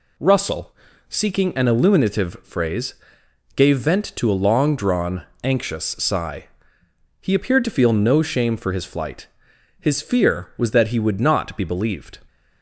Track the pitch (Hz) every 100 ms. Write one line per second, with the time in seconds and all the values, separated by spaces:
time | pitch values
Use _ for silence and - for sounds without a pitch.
0 | _ _ 170 196 - 80 - _ _ _
1 | _ - 214 196 185 131 123 117 180 190
2 | 110 107 87 - _ 92 82 90 131 -
3 | _ _ _ _ _ - 143 135 117 190
4 | - - 113 98 98 117 147 143 101 90
5 | 87 90 - _ 131 131 - 80 - -
6 | - 95 82 71 - _ _ _ _ _
7 | _ _ - 190 - 262 247 - 120 110
8 | 107 151 151 127 120 113 95 92 - 82
9 | 76 69 - _ _ _ _ _ 151 143
10 | - 247 160 85 90 - 117 120 107 117
11 | 107 98 135 131 - - 87 90 113 82
12 | - - - _ _ _